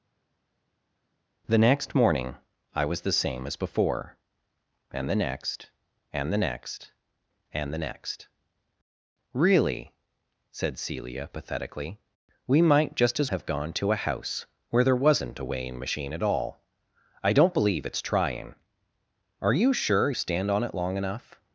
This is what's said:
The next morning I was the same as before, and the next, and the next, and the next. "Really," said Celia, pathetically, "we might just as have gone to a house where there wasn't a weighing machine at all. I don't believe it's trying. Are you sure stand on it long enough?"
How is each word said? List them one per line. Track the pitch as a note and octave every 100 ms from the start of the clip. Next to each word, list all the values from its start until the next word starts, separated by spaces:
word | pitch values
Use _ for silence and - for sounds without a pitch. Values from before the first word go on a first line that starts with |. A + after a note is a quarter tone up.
| _ _ _ _ _ _ _ _ _ _ _ _ _ _ -
The | A2
next | A2+ C#3 -
morning | C3+ A2 D2 B1+ - _ _ _
I | D2 D2+
was | E2+
the | G2
same | - D#2 B1+ C2
as | -
before, | F2+ - F2+ A#1 - _ _ _ _ _ _ _ _
and | C2+ C2+
the | G#2
next, | D#2 B1+ - - - _ _ _ _
and | D2 C#2+
the | G#2
next, | D#2+ A#1+ - - - _ _ _ _ _ _
and | D#2 D2
the | D#2+
next. | D2 - - - - _ _ _ _ _ _ _ _ _ _
"Really," | B2 F3+ F#3 E2+ A#1 B1+ _ _ _ _ _ _
said | - D#2+ C2+
Celia, | - C2+ A#1+ B1+ C#2+
pathetically, | D#2 - C2+ C2 - D2 G#2 _ _ _ _ -
"we | C#3+
might | E3+ D3 D3+ -
just | A#2+ -
as | C3+
have | F2+
gone | - D2 D2+
to | - G2+
a | G#2+
house | - A#1+ - - - _ _
where | A#2+
there | B2 B2+
wasn't | C#3+ C#3+ B1 A#1
a |
weighing | C2 C2 B1+ B1+
machine | C#2 - C#2+
at | D#2+
all. | G#2 D#2 A#1 - _ _ _ _ _ _
I | G2
don't | G#2+ F3
believe | E3+ G#2 E2 C2+
it's | -
trying. | - G2 E2 A#1 A1+ - _ _ _ _ _ _ _ _
Are | G2+
you | C3+ B3
sure | C4 - G2+ C3
stand | B2+ - F2 G2+
on | G2+
it | A#2
long | F#2 F2+ G2
enough?" | G2 A2 _ - _